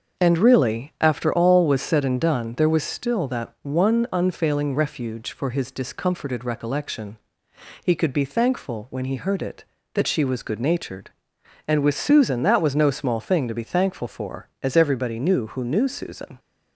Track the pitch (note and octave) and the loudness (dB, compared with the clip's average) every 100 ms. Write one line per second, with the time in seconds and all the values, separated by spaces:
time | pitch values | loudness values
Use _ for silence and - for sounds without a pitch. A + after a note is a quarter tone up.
0 | _ _ F3 E3 A3+ B3 B2 A2+ C#3 _ | _ _ 2 6 6 6 4 -2 -8 _
1 | D#3 D3+ D#3+ - F3 F3+ E3 C3+ - D#3 | 0 2 0 2 4 6 4 0 2 0
2 | C3+ B2+ E3 C3 A#2 A#2+ D#3 D#3+ - - | 0 0 0 0 -4 0 2 2 -2 -6
3 | A#3+ A#3 C3+ A#2+ A#2 _ C#3+ D3+ G3+ A#3 | -4 -2 -2 -4 -6 _ -4 2 2 2
4 | A#3 F3+ F#3 - D#3 D3 D3 C3+ D3+ - | 0 0 0 0 0 0 0 0 -2 -4
5 | A#2 A2+ - - C3+ C3 B2 - B2+ - | -6 -6 -10 -6 -4 -2 -4 -6 -8 -4
6 | F#3 F3+ C3+ B2 B2 A2+ A#2 C#3+ - - | -4 -4 -4 -4 -4 -6 -4 -6 -6 -10
7 | G#2 A2 _ _ _ _ - - - F3 | -10 -12 _ _ _ _ -20 -6 -2 0
8 | D3+ C#3 C#3 - B3 B3+ - A2+ A2+ C3 | 0 0 -2 0 0 -2 -6 -10 -8 -6
9 | C3 C3 D3 G3 G#2+ - - _ _ - | -4 -4 -4 -4 -6 -10 -20 _ _ -4
10 | - - C3+ B2+ - G#2+ C3+ E3+ - F#2+ | -2 0 0 -2 -4 -2 0 0 -4 -12
11 | - _ _ _ _ - - D3+ C#3+ - | -14 _ _ _ _ -14 -2 2 2 0
12 | - D4 G#3+ B2 D#3 A3 D#3 C#3 D3+ - | 4 6 6 2 2 2 2 2 2 0
13 | C3 A2+ - F3 B2 A2+ A2+ F3 F#3+ - | -2 -2 0 0 0 -4 -2 0 0 -2
14 | A#2+ - G2+ - - _ C3 E3 D3+ B2+ | -10 -8 -8 -8 -16 _ 0 2 2 0
15 | A#2+ A2+ C#3+ E3+ A2 - A#2+ D#3+ C4 - | -2 -2 0 0 -2 -6 -2 0 -2 -4
16 | - - - C3 _ _ _ | -12 -10 -14 -14 _ _ _